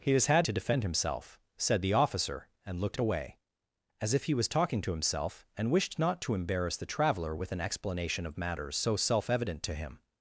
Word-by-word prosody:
"He 140 - +3
has 135 -2 +6
had 165 +4 +6
to - - 0
defend 135 - 0
himself," 85 -6 -2 0.2
said - - +2
the 95 +2 +2
Officer - - +2 0.2
and 90 -1 -6
looked 105 - -3
away, 110 - -1 0.6
as 110 - 0
if 140 - +3
he 155 - +1
was 115 -4 +2
talking 155 - +1
to 90 - -3
himself 80 -2 -1
and 110 +3 -1
wished 180 -1 +2
not 175 +2 +2
to 115 - -1
embarrass 90 -2 -1
the - - -9
Traveler 85 - +1
with 95 +3 -6
an 90 - -3
explanation 90 -2 -3
of 75 +1 -10
matters 85 -4 -4
so 115 -2 +2
self 110 +1 +2
evident 120 -11 -1
to 85 - -2
him. 75 -3 -9
100 Hz, 210 wpm, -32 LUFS, 85-125 Hz, 0.6 s, has